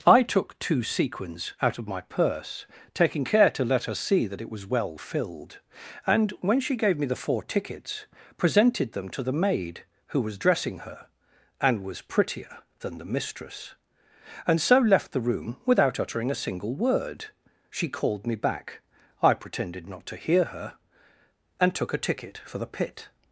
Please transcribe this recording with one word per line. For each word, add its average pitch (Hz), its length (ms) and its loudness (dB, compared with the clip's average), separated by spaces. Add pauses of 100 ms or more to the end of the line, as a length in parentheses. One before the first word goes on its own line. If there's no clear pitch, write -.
I 233 180 10
took - 340 -2
two 135 240 0
sequins 92 800 -4
out 123 160 2
of 110 100 -8
my 95 140 -6
purse, - 640 -2 (300)
taking 160 280 2
care 208 280 6
to - 120 -2
let 120 200 2
her 113 100 -4
see 151 320 2
that 98 160 -8
it 113 80 -8
was 101 180 -10
well 101 300 -2
filled, 85 640 -8 (480)
and 208 240 4 (100)
when 226 200 2
she 254 160 -2
gave 196 240 0
me 143 80 0
the 123 80 0
four 120 260 -2
tickets, - 640 -6 (320)
presented 180 540 4
them 98 180 -4
to - 140 -6
the 127 80 0
maid 139 540 -2 (220)
who 135 140 0
was 107 160 -4
dressing 113 420 0
her - 280 -14 (520)
and 123 220 2
was 95 200 -8
prettier - 580 -2 (200)
than 85 200 -8
the 80 60 -12
mistress, - 680 -6 (720)
and 170 160 4
so 247 160 6
left 214 340 4
the 135 80 0
room 113 460 -2
without 185 320 4
uttering 117 320 -2
a 135 140 -4
single 104 320 -4
word. 143 500 -2 (460)
She - 160 -4
called 107 360 -2
me 117 120 0
back; - 480 -4 (400)
I 135 100 8
pretended 90 560 -6
not 92 180 -12
to - 160 -12
hear 170 200 4 (100)
her, 92 220 -10 (840)
and 180 140 4
took - 180 -2
a 151 60 -2
ticket - 480 -6
for - 140 -8
the 113 80 -4
pit. - 400 -8 (240)